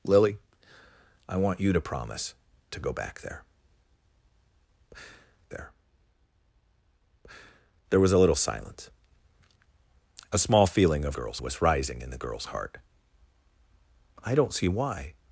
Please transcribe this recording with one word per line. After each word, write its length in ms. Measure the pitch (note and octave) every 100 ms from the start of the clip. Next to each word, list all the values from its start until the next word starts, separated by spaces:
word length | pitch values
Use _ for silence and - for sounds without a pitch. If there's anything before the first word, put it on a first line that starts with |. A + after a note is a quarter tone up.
Lily, 360 | - G2 G#2+ G#2+ _ _ _ - - _ _ _ -
I 100 | F#2
want 220 | G2 F2+
you 140 | G2
to 80 | F2
promise 540 | - C#2 A1+ G#1 - - _ _ _
to 80 | -
go 140 | C2+
back 280 | B1+ G1+ -
there 220 | - - _ _ _ _ _ _ _ _ _ _ _ _ _ _ _ - - - _ _ _
there." 220 | - - _ _ _ _ _ _ _ _ _ _ _ _ _ _ _ - - - _ _ _ _
There 100 | F#2+
was 120 | F#2+
a 60 | F#2
little 180 | F#2 D#2
silence. 540 | - A1 - - - _ _ _ _ _ _ _ _ _ _ _ _ - -
A 60 | F2+
small 280 | - A2 G2
feeling 380 | - F2+ D2+
of 140 | C#2+
girl's 280 | C2+ A1+ -
was 200 | B1+ -
rising 400 | E2 D2+ - A#1
in 80 | B1
the 80 | B1
girl's 280 | B1+ A1
heart. 340 | - A1+ G1+ - _ _ _ _ _ _ _ _ _ _ _ _ _ -
"I 120 | A2+
don't 180 | C#3 B2+
see 140 | - F#2
why. 480 | G2 C#3 F2 C#2+ - _